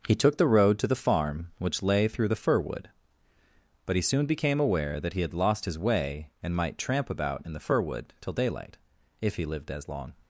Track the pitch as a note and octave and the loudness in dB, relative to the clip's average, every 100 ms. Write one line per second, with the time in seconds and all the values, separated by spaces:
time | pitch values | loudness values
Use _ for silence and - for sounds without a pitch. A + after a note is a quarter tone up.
0 | - A2+ C#3+ C#3+ D#3+ A2 G2+ G#2 B2 C3 | 2 4 4 4 6 8 6 4 0 0
1 | - F#2+ D2 D2+ E2+ - F2+ - F#2+ G2+ | 2 2 2 -4 -10 -4 -4 0 2 2
2 | G#2+ - G#2+ A2 - A#2+ D2 - - _ | 2 0 -2 0 0 0 0 -8 -10 _
3 | _ _ _ _ _ _ _ _ - F#2 | _ _ _ _ _ _ _ _ -2 0
4 | - C#3 D3 D#3 D3 D3 C#3+ F2 D2 D2+ | 2 0 0 0 0 2 2 2 0 -2
5 | E2+ F#2 E2 D#2+ F#2+ G#2+ - D#2 G#2 G#2 | -4 -2 -2 2 2 0 -4 -2 0 0
6 | C#2+ D2 D2+ _ E2+ E2+ E2 - - C3+ | -2 -6 -12 _ -4 0 -2 -4 -4 -4
7 | C3+ - D2 C#2 - D2+ - B2 D#2+ A#1+ | -4 -4 -2 -4 -8 -10 -2 -2 0 -6
8 | - _ - E2 B2 B1 - - _ _ | -10 _ -8 -4 -4 -4 -12 -20 _ _
9 | _ _ A2 - D2+ D2+ D2 C#2+ - C#2+ | _ _ -4 -2 -4 -6 -6 -10 -8 -10
10 | B1+ - | -10 -14